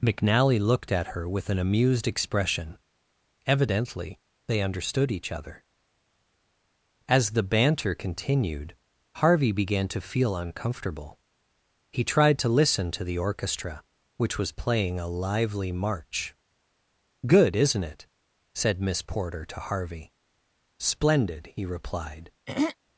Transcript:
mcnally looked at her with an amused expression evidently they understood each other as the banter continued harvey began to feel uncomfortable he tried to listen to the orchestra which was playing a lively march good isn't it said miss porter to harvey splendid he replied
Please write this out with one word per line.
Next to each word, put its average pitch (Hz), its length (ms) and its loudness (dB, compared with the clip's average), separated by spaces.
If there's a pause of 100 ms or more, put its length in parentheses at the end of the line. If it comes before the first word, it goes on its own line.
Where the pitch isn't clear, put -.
mcnally 117 560 4
looked 110 320 2
at 87 160 0
her 85 220 -6
with 95 220 -4
an 95 80 2
amused 113 480 4
expression 92 720 -2 (680)
evidently 110 760 0 (280)
they 110 140 0
understood 98 500 0
each 90 200 -4
other 78 320 -10 (1400)
as 123 240 2
the 110 120 2
banter 110 500 2
continued 87 840 -2 (420)
harvey 156 340 4
began 98 380 0
to 101 120 -4
feel 123 340 -2
uncomfortable 87 840 -6 (720)
he 123 120 -2
tried 151 360 4
to 120 100 2
listen 117 420 2
to - 120 -6
the 87 140 -2
orchestra 87 680 -4 (340)
which - 220 0
was 101 120 -2
playing 98 480 -2
a 85 80 -6
lively 98 640 -2
march 90 600 -4 (960)
good 131 280 6
isn't 113 280 2
it - 240 -10 (460)
said 98 280 0
miss 95 200 0
porter 85 440 -6
to - 140 -10
harvey 87 540 -6 (680)
splendid 117 760 0
he 101 100 -4
replied 82 680 -8 (680)